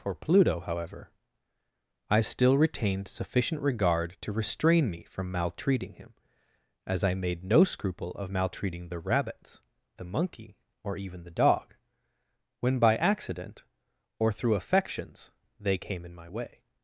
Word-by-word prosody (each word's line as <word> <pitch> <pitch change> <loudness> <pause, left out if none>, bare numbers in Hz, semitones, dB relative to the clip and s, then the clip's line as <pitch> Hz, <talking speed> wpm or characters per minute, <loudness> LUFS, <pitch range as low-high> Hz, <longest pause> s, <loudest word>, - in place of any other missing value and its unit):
For 100 -2 -4
Pluto, 170 - +4
however, 85 -1 -7 1.0
I 110 +1 +5
still 125 +4 +4
retained 105 -11 +1
sufficient 130 - -1
regard 90 -10 +1
to - - -5
restrain 140 +8 +3
me 85 -2 -8
from 95 -1 -7
maltreating 90 +9 -1
him, - - -20 0.7
as 95 -1 -1
I 95 -2 +3
made 90 -2 -3
no 110 - +7
scruple 95 - -3
of 100 -2 -7
maltreating 95 -2 -3
the 85 0 -7
rabbits, - - -2 0.4
the 90 - -10
monkey, 110 - -4 0.3
or 100 -1 -4
even 90 -3 -9
the 85 - -14
dog, - - +3 0.9
when 125 +1 +1
by 115 -2 +6
accident, 95 - -2 0.5
or 110 0 +3
through 110 +2 0
affections, 100 -5 -1 0.3
they 95 -2 0
came 90 -3 -7
in 85 - -13
my 85 -1 -16
way. 115 +7 -9
100 Hz, 145 wpm, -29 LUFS, 90-120 Hz, 1.0 s, no